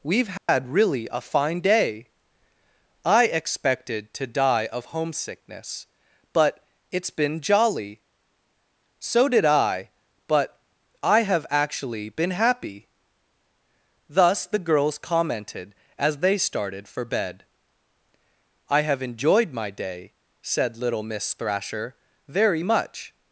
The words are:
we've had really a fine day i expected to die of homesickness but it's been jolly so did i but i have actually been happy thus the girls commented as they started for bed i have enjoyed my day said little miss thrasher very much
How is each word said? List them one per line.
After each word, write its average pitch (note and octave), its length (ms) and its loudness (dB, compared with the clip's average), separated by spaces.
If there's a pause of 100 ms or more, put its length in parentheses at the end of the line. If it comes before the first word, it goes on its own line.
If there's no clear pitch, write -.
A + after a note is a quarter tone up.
we've G#3 260 2
had C3+ 400 0
really D3 420 2
a A#2+ 100 -4
fine D#3 400 0
day D#3 460 0 (960)
i A3+ 200 6
expected B2 920 -2
to C#3 120 -6
die A#2+ 420 2
of A#2+ 280 -10
homesickness G#2 920 -8 (440)
but D3+ 340 2 (240)
it's F3+ 200 -4
been D3+ 320 -2
jolly F3+ 580 0 (960)
so B3 300 2
did A#3 160 4
i A2 460 2 (360)
but D3 320 0 (460)
i G#3 200 4
have F3+ 260 0
actually C3 580 -2
been D#3+ 220 -2
happy F3+ 580 -2 (1200)
thus F3 380 4
the G#3+ 120 -2
girls D#3 400 0
commented A2+ 800 -4 (220)
as D3 220 -2
they F#3+ 180 2
started G2+ 500 -6
for B2 160 -6
bed G2+ 400 -4 (1300)
i C#3+ 100 4
have D3 220 -2
enjoyed C#3+ 500 0
my A2 180 -6
day F#2+ 440 -10 (280)
said A#2+ 360 -2
little A#2 260 -2
miss A2 300 -6
thrasher G#2+ 640 -6 (280)
very E3+ 380 0
much - 540 -4 (160)